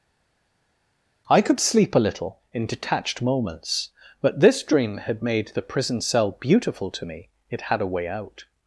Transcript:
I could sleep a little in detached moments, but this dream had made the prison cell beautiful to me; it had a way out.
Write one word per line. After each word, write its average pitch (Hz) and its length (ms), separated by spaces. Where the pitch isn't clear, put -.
I 156 140
could 262 180
sleep - 360
a 120 100
little - 360
in 113 140
detached - 560
moments, 117 680
but 139 200
this 254 220
dream 113 360
had 110 240
made 113 300
the - 100
prison 123 400
cell 107 300
beautiful 135 580
to - 160
me; 82 240
it - 220
had 107 100
a 101 60
way 87 220
out. 98 380